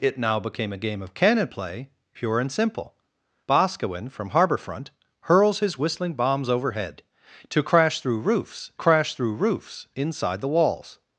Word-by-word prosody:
It 135 -1 0
now 110 -3 +1
became 110 -2 -5
a - - -8
game 105 0 -5
of 95 -1 -13
cannon 205 - +4
play 95 +8 -9 0.2
pure 115 -1 -1
and 130 +2 -2
simple. 220 +6 -3 0.5
Boscawen 120 - +1
from 105 -6 -9
harbor 180 +4 +4
front 135 +1 -11 0.3
hurls 200 +4 +5
his 205 -4 -1
whistling 165 +4 -2
bombs 135 +1 0
overhead, 120 -6 -2 0.5
to 150 - +1
crash 160 0 +4
through 120 -6 -1
roofs - - -2
crash 155 -1 +3
through 115 -5 -2
roofs - - -3
inside 135 - -3
the 135 - -3
walls. 165 +2 0
135 Hz, 160 wpm, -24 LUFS, 110-165 Hz, 0.5 s, hurls